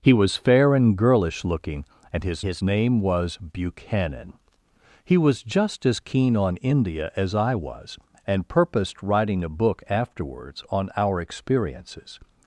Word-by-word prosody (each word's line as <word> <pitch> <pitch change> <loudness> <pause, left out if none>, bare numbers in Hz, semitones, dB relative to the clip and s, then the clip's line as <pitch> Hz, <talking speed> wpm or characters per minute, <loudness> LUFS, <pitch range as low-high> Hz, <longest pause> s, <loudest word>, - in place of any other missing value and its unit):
He 135 - +8
was 100 -5 +4
fair 130 +7 +6
and 120 -7 +5
girlish 110 -8 +3
looking, 80 -4 -5 0.3
and - - -4
his 90 +1 -5
his 95 -3 -5
name 110 +5 +2
was 90 -3 -1
Buchanan. 90 - -6 0.7
He 180 - +4
was 145 -9 +3
just 195 - -1
as 125 -4 +2
keen 130 -3 +1
on 95 -3 +1
India 120 - -1
as 95 +1 -2
I 105 +5 +1
was, 95 -11 -9 0.3
and 95 -3 -1
purposed 170 - 0
writing 105 -2 0
a - - -5
book 80 +9 -1
afterwards - - -5
on 95 -1 -2
our 100 -3 0
experiences. 110 +6 -5
100 Hz, 150 wpm, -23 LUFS, 90-125 Hz, 0.7 s, He